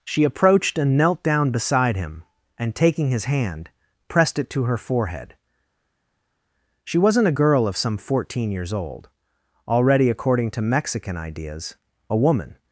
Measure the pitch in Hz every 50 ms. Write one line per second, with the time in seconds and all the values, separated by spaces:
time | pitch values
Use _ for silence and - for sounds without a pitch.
0 | _ - - 151 151 139 - - - 190 190 196 - - - 165 143 139 135 139
1 | 151 175 180 - - 160 151 151 147 135 117 117 - - 143 127 127 123 104 95
2 | 87 76 78 78 - _ _ _ _ _ _ - 117 117 - - 160 170 156 -
3 | 151 131 127 110 - 127 143 139 123 95 82 78 82 - _ _ _ _ _ _
4 | _ _ - 175 165 - - - 135 _ - 143 123 120 120 110 - - 127 120
5 | 110 85 87 69 - - - _ _ _ _ _ _ _ _ _ _ _ _ _
6 | _ _ _ _ _ _ _ _ _ _ _ _ _ _ _ _ _ - - 170
7 | 185 214 214 247 226 180 143 131 147 151 147 131 113 101 92 - - 117 107 101
8 | - - 135 131 - _ - 127 117 107 98 92 90 85 107 104 87 76 62 -
9 | - _ _ _ _ _ _ _ _ _ _ _ _ - 117 120 123 131 139 135
10 | 135 123 113 - - 131 127 120 117 110 - 117 107 110 123 147 - - - 110
11 | - - 87 85 80 82 80 80 78 76 76 80 85 - - _ _ _ _ _
12 | _ _ 113 110 123 160 156 107 73 - - _ _ _